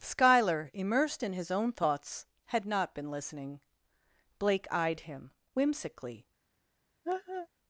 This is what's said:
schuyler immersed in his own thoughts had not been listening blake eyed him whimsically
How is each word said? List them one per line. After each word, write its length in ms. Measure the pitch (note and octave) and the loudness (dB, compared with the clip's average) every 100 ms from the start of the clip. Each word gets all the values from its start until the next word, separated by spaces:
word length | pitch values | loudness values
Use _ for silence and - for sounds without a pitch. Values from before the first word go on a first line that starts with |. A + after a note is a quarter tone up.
schuyler 680 | - - B3+ B3+ G#3 D#3 D#3 | -10 4 8 8 6 0 -2
immersed 500 | G3+ F#3+ A#3+ D4 - | -4 0 2 2 -2
in 120 | G#3+ | -4
his 180 | F#3 E3+ | -4 -2
own 220 | F#3+ A#3 | 0 0
thoughts 500 | - D#3 C#3+ - - - _ - | 2 2 2 -6 -14 -16 _ -4
had 180 | A#3 | -2
not 300 | G3+ G3+ F3 | 0 -2 -2
been 160 | - D3 | -4 -6
listening 500 | D3 - D3+ C#3 C#3+ _ _ _ _ _ _ _ _ | -6 -8 -10 -10 -12 _ _ _ _ _ _ _ _
blake 280 | G3+ G3 - | 2 2 0
eyed 300 | F3+ E3 E3 | 0 0 -2
him 300 | - C#3 C3+ _ _ | -8 -12 -14 _ _
whimsically 760 | B3+ C#4+ D4 - - B2 A2 _ _ _ _ _ _ _ _ D#4+ F#4 F4+ F#4 E4+ _ | 0 2 0 -8 -8 -10 -10 _ _ _ _ _ _ _ _ -4 -4 -4 -10 -10 _